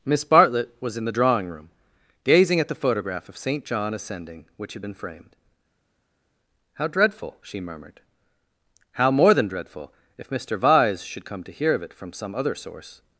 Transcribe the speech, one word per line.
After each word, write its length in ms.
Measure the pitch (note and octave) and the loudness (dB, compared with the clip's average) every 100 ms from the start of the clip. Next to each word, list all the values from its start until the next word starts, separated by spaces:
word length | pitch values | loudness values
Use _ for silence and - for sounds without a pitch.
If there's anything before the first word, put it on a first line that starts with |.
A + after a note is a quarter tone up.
Miss 200 | - C#3+ | 0 -2
Bartlett 500 | - D#3 E3 A#2+ A#2+ _ | 6 8 8 2 -4 _
was 160 | B2 A2 | -8 -4
in 80 | |
the 60 | A2+ | -4
drawing 340 | A2+ B2+ A#2 | 2 2 2
room, 240 | F2+ D#2+ D#2+ _ _ _ _ _ | -2 -10 -18 _ _ _ _ _
gazing 360 | - E3 F3 F3 | 4 4 4 0
at 100 | D3 | -2
the 120 | E3 | -2
photograph 480 | C3+ G#2 F#2+ F#2 - | -2 -2 -4 -8 -12
of 80 | - | -10
Saint 260 | C3 C#3+ | -6 -6
John 280 | - A#2 G#2+ | -6 -4 -4
ascending, 520 | G#2+ - F#2 E2 E2 - - | -6 -10 -12 -12 -16 -20 -14
which 160 | G#2 | -12
had 80 | - | -10
been 140 | G2+ | -12
framed. 420 | G2 F#2 D#2+ - _ _ _ _ _ _ _ _ _ _ _ _ _ _ | -10 -12 -12 -20 _ _ _ _ _ _ _ _ _ _ _ _ _ _
"How 140 | - D#3 | -6 -4
dreadful!" 480 | F3 G#3 - D#2+ - | 2 0 0 -12 -12
she 180 | - G2+ | -12 -10
murmured, 400 | F2+ D#2+ D2 _ _ _ _ _ _ _ _ _ _ | -8 -12 -16 _ _ _ _ _ _ _ _ _ _
"how 180 | - B2+ | 0 2
more 220 | C3+ F#3 | 6 6
than 160 | E3+ G#2 | 6 2
dreadful, 440 | F#2 E2 D2+ C#2+ _ _ - | -4 -10 -14 -16 _ _ -20
if 140 | - | -8
Mister 260 | C3 - G2+ | -8 -6 0
Vyse 460 | B2+ D#3 A#2 F#2+ | 4 4 4 -2
should 220 | - - | -10 -14
come 180 | - G2 | -12 -12
to 80 | F2 | -12
hear 220 | - D#3 | -4 -2
of 100 | B2 | -2
it 100 | E2+ | -4
from 200 | - F2+ | -12 -14
some 200 | - G2+ | -10 -8
other 220 | G#2+ C#3 | -4 -6
source." 460 | - - E2 - - _ | -6 -12 -16 -18 -20 _